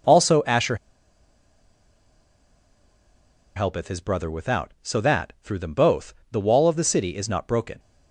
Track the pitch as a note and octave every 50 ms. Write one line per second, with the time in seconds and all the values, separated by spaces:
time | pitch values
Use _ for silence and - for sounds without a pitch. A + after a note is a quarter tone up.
0 | _ - D3 F3 D#3 - E3 D3+ - - A#2+ A#2 - - B2 - _ _ _ _
1 | _ _ _ _ _ _ _ _ _ _ _ _ _ _ _ _ _ _ _ _
2 | _ _ _ _ _ _ _ _ _ _ _ _ _ _ _ _ _ _ _ _
3 | _ _ _ _ _ _ _ _ _ _ _ - G#2 F#2 - F2 D#2+ - G2 F2
4 | - - F#2+ F2 E2+ D#2+ D#2+ D#2+ D#2 - B2+ F#2+ - - _ _ _ - - A2+
5 | G#2+ C#3+ C#3+ F#2+ - - - _ _ - G#2+ F2+ F2+ D#2+ D2 - D3 E3+ G#2+ D2
6 | - - - _ _ _ - A2 G2 G#2 A#2 C3+ D#3+ E3+ D#3+ E3 D#3+ - - E3
7 | G#2 F2 D2+ G2+ G2 A2+ G2 E2 - - A#2+ A#2 - - - - _ _ _ _
8 | _ _